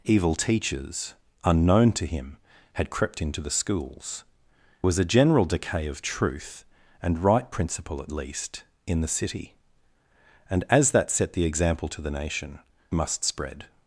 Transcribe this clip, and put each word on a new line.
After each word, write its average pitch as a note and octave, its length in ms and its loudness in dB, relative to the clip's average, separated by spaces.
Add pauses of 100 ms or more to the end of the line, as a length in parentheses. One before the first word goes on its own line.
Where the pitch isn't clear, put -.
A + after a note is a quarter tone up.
Evil F#2 300 4
teachers, - 800 -4 (300)
unknown F2+ 480 6
to F#2 160 -4
him, C#2+ 320 -8 (340)
had F#2+ 160 -4
crept - 320 -4
into D#2 180 -4
the D2 120 -6
schools; - 720 -6 (600)
was F2+ 120 4
a F#2+ 80 4
general B2 400 6
decay D#2 440 -4
of - 120 -10
truth - 640 -6 (380)
and F2 220 -2
right G#2+ 260 4
principle - 500 -6
at - 120 -12
least - 520 -10 (220)
in E2+ 160 0
the D#2+ 60 0
city; - 500 -6 (920)
and F2+ 180 2
as C3+ 220 4
that - 180 2
set - 240 -2
the F2 120 0
example E2 420 0
to D2+ 140 -10
the D2+ 100 -6
nation, D2 480 -8 (340)
must D#2+ 320 -2
spread. C#2 420 -6 (200)